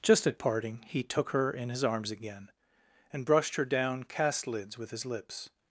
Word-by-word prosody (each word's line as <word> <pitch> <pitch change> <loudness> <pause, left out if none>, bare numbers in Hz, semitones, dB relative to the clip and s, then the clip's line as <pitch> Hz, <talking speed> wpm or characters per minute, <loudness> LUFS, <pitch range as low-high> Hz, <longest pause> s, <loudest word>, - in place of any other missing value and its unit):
Just 220 -4 +8
at 155 - +2
parting, 115 +1 -1
he 130 +3 -2
took 140 +4 -1
her 135 -1 +2
in 120 -3 -6
his 125 +3 -3
arms 110 -4 +1
again, 105 -2 -10 0.6
and 135 -3 -5
brushed 155 +2 +5
her 145 - +1
down 130 -1 +1
cast 145 +2 0
lids 105 -3 -5
with 115 -2 -10
his 115 +1 -6
lips. 120 -3 -7
125 Hz, 200 wpm, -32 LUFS, 110-135 Hz, 0.6 s, Just